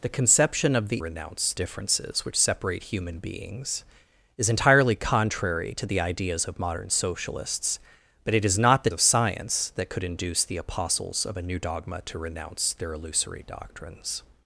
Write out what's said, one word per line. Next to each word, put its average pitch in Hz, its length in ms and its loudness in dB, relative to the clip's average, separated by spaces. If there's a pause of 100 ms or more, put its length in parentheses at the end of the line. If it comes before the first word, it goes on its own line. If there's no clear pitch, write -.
The 131 80 -4
conception 143 640 4
of 107 140 2
the 113 140 -2
renounce 80 560 -4
differences - 720 -2
which - 140 -2
separate 92 460 0
human 85 340 -4
beings 95 640 -8 (520)
is 110 140 0
entirely 127 460 8
contrary 104 800 0
to - 100 -6
the 101 160 0
ideas 87 440 -2
of 87 120 -8
modern 90 320 -4
socialists, - 880 -2 (460)
but 107 80 2
it 107 100 4
is 95 140 4
not 120 260 6
the - 80 4
of - 80 -6
science - 760 2
that 92 120 -4
could - 160 -4
induce 87 400 -2
the 90 140 -4
apostles - 680 -4
of 98 120 -6
a 90 40 -6
new 87 160 -4
dogma 85 440 -6
to - 160 -10
renounce 80 560 -4
their 82 180 -6
illusory 78 560 -4
doctrines. - 760 -12 (220)